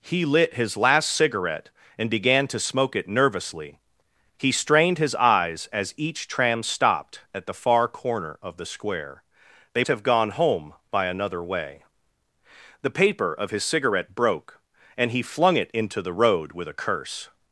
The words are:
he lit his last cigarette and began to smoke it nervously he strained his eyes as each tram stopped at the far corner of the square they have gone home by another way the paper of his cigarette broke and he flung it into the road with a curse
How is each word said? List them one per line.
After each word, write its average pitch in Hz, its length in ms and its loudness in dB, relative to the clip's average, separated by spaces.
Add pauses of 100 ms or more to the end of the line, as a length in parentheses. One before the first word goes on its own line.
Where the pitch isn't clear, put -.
he 175 240 -2
lit 160 300 4
his 113 200 -2
last 131 340 4
cigarette 90 600 0 (280)
and 113 120 -2
began 127 380 4
to 110 120 -6
smoke - 360 -2
it 92 120 -2
nervously 92 680 -2 (600)
he 135 160 0
strained 160 460 2
his 147 180 -2
eyes 90 560 2
as 104 240 -4
each 156 320 -8
tram 117 360 0
stopped - 580 0 (120)
at 95 120 -10
the 95 80 -8
far 120 340 2
corner 104 540 -6
of 85 160 -12
the 85 80 -10
square 80 560 -8 (520)
they 123 120 0
have 117 160 -2
gone 113 280 4
home 95 440 -2 (160)
by 98 160 0
another 92 380 -4
way 78 400 -6 (1000)
the 139 80 -2
paper 165 420 0
of 101 200 -6
his 104 120 -2
cigarette 117 520 -2
broke 107 440 0 (400)
and 120 120 2
he 123 100 0
flung 170 340 2
it 98 160 0
into 110 300 -4
the 87 120 -6
road 87 400 2
with 85 140 -8
a 73 60 -12
curse - 560 -6 (220)